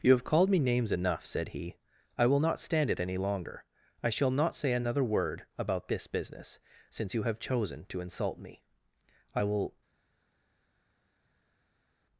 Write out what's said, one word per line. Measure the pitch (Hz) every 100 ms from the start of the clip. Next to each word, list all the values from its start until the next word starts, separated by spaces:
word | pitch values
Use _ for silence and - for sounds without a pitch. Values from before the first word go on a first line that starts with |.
"'You | 123
have | 127
called | - 156 196
me | 185
names | 127 123 110
enough,' | 90 92 80
said | - 82 82
he, | 71 87 - _ _ _ -
'I | 123
will | 143
not | 160 -
stand | - 156 135
it | 90
any | 90 92
longer. | 95 101 82 - _ _ _ _
I | 120
shall | - 135
not | 131 160
say | - 139
another | 123 120 131
word | 123 104 85 80 - -
about | 104 92 -
this | 104 -
business, | 95 78 - - - _ - -
since | - 104
you | 117
have | 110 107
chosen | - 127 98 69 90
to | 92
insult | 90 - 101 -
me. | 92 - _ _ _ _ _ _ _
I | 127
will | 104 104 92 _ _ _ _ _ _ _ _ _ _ _ _ _ _ _ _ _ _ _ _ _ _ _ _